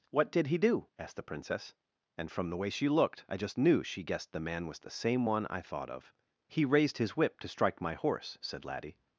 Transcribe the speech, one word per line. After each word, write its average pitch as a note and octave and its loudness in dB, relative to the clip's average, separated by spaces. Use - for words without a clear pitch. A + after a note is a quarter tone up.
"What D3 2
did D#3+ 4
he D#3+ 2
do?" F3 4
asked - -12
the - -6
Princess. - -6
And E2 -6
from F2+ -2
the F2 -4
way G2 -2
she C#3 0
looked D3 2
I F#2+ -4
just G2+ -4
knew C3 6
she - -8
guessed E2 -6
the E2 -4
man E2 -4
was D2 -10
the - -14
same A#2+ 0
one G#2+ 2
I F2 -6
thought C#2 -6
of. C2 -12
"He D#3+ 2
raised C#3+ 4
his A2 0
whip D#3 2
to G2 -8
strike - 0
my E2 -2
horse," - -4
said - -10
Laddie. - -10